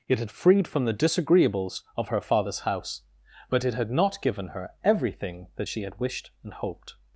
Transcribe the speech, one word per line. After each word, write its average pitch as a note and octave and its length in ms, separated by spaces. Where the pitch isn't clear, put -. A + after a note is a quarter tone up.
It B2 120
had A2+ 120
freed F#3+ 360
from C3 180
the A2+ 80
disagreeables C3+ 880
of A#2 120
her A2 120
father's G#2 380
house, - 420
but B2+ 160
it B2 80
had A2+ 180
not F#3 300
given G2 280
her F#2 200
everything G#2 720
that G#2+ 140
she G#2+ 160
had G2 160
wished - 320
and G2+ 100
hoped. - 420